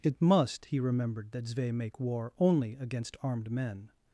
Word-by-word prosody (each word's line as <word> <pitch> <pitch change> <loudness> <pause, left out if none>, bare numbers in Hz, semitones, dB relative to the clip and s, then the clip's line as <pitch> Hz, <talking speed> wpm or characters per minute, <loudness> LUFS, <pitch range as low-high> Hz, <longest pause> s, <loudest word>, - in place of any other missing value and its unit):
"It 150 -3 +1
must 170 - +5
he 140 - -1
remembered 120 -4 -1
that 125 -1 -5
zve 120 0 -3
make 115 +1 -5
war 120 -1 -3
only 150 -11 +4
against 125 -3 -6
armed 115 -5 -3
men. 110 -5 -5
125 Hz, 175 wpm, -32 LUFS, 115-135 Hz, -, must